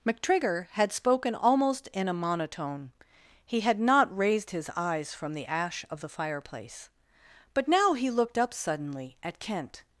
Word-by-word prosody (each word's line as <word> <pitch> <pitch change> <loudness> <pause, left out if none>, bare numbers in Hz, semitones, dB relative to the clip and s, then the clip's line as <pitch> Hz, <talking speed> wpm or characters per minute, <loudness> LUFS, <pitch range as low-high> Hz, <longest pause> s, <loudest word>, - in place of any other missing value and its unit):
McTrigger 230 - +1
had 210 -1 +2
spoken 250 0 +2
almost 270 +3 +3
in 190 -1 -2
a 180 - 0
monotone. 155 -5 -4 0.5
He 235 - -1
had 225 -1 +2
not 255 -3 +5
raised 205 +1 +1
his 165 -4 -6
eyes 165 -3 -2
from 150 -1 -7
the 145 -3 -7
ash 170 +2 -3
of 160 -1 -10
the 155 - -9
fireplace. 150 -3 -8 0.6
But 275 0 +1
now 375 +3 +6
he 260 -3 -1
looked 240 -1 0
up 240 0 +2
suddenly 140 -5 -5
at 170 +1 -8
Kent. 180 - -7
190 Hz, 160 wpm, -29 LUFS, 155-240 Hz, 0.6 s, now